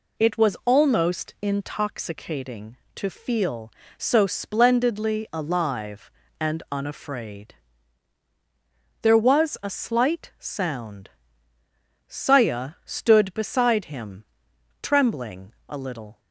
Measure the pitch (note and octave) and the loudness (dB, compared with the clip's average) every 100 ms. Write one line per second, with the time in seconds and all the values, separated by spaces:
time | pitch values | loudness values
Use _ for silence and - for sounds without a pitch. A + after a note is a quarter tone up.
0 | _ _ A3+ A3+ A3 - - C4+ D4+ A3 | _ _ 0 4 2 2 2 4 4 4
1 | E3 F3+ - _ G3+ G3+ - - G#3 - | 2 -2 -10 _ -2 -2 -4 -4 -4 -4
2 | - D#3 - D3 C3 A2 G#2+ B2 _ - | -8 -8 -6 -6 -6 -10 -12 -16 _ -6
3 | G3 - - A#3 F3+ A#2+ A2 _ - - | -6 -6 -4 0 0 -2 -10 _ -20 -12
4 | - A3+ G3 - - A3 A#3+ B3 A#3+ G#3 | 0 2 2 -2 -4 4 4 6 0 -2
5 | A3 G#3+ A3 D#3+ D3+ F3+ D#3 A#2+ G#2 G#2 | -4 -4 -6 -6 -2 0 0 -2 -6 -10
6 | - _ _ _ D#3 D#3+ - C#3+ C#3+ D3 | -16 _ _ _ -2 -2 -6 -6 -6 -8
7 | - C3 A2 G2+ G#2 - _ _ _ _ | -8 -8 -8 -12 -16 -20 _ _ _ _
8 | _ _ _ _ _ _ _ _ _ _ | _ _ _ _ _ _ _ _ _ _
9 | A3 A3+ A3+ C#4+ D#4+ - G3+ - - A#3 | 4 6 6 4 2 -4 -8 -8 -2 0
10 | C4 E4+ - _ - - F3 C3 A2+ G2+ | 2 0 -10 _ -12 -4 -4 -4 -8 -12
11 | G2 _ _ _ _ _ _ _ _ _ | -16 _ _ _ _ _ _ _ _ _
12 | _ - - C4+ G3 A#2+ C3+ - - - | _ -8 4 4 4 0 -6 -12 -14 -4
13 | - A3 F#3+ - G#3 - A#3+ A3 - C#3+ | 4 4 4 -4 -4 0 2 2 -2 -8
14 | G#2+ F#2+ - _ _ _ _ _ - C#4+ | -8 -10 -16 _ _ _ _ _ 0 2
15 | B3+ D#3 A#2 F#2 F#2+ _ - C#3+ C3 A#2+ | 2 -2 -8 -10 -14 _ -10 -8 -8 -8
16 | G#2+ A2 _ | -12 -16 _